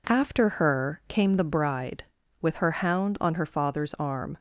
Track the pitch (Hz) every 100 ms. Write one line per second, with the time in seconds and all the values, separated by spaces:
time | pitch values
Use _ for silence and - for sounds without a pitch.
0 | - 240 285 - 214 - 156 135 139 151
1 | _ - 196 190 160 156 147 131 127 -
2 | - _ _ _ 165 - 170 165 185 180
3 | 202 202 175 165 156 151 143 151 151 -
4 | 147 131 - 147